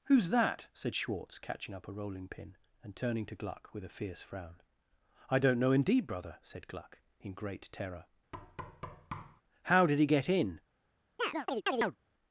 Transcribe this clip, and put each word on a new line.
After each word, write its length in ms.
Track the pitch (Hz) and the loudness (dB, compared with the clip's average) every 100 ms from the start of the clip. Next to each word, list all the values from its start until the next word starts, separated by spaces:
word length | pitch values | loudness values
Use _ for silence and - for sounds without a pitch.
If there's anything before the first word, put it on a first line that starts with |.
"Who's 240 | - 277 170 | 6 6 6
that?" 380 | 240 175 - - | 2 2 -2 -12
said 220 | - 123 | -6 -4
Schwartz, 420 | - - 95 - - | -2 -2 -4 -6 -12
catching 380 | - - - | -8 -8 -8
up 120 | 95 - | -10 -10
a 60 | |
rolling 340 | 101 104 95 92 | -6 -6 -6 -10
pin, 300 | - 92 95 _ _ | -12 -14 -18 _ _
and 140 | 107 | -14
turning 300 | - 123 117 107 | -4 -2 -2 -6
to 80 | |
Gluck 340 | 107 101 - - | -8 -8 -8 -12
with 120 | 107 | -12
a 120 | 92 | -12
fierce 260 | - 101 87 | -8 -8 -8
frown. 400 | - 98 82 85 _ _ _ _ _ _ - | -12 -12 -12 -16 _ _ _ _ _ _ -2
"I 80 | 131 | 4
don't 220 | 131 123 | 4 6
know, 120 | 127 | 6
indeed, 360 | 135 139 254 170 | 6 6 2 0
brother," 320 | 90 87 - | -6 -8 -14
said 260 | - 92 - | -14 -14 -10
Gluck, 340 | 87 - - _ _ | -12 -12 -20 _ _
in 140 | 101 | -12
great 360 | 92 104 95 - | -8 -8 -8 -14
terror. 360 | - 95 87 - _ _ - - - - - - - - - - - _ _ | -10 -8 -8 -16 _ _ -18 -16 -16 -16 -14 -16 -16 -14 -12 -12 -20 _ _
"How 240 | - 185 175 | 4 6 6
did 120 | 147 | 6
he 80 | 147 | 6
get 220 | 147 131 | 4 4
in?" 300 | 190 110 85 _ _ _ _ _ - 403 320 233 240 381 254 226 - _ _ _ | 2 2 -2 _ _ _ _ _ -4 -4 -2 -4 -2 0 0 0 -2 _ _ _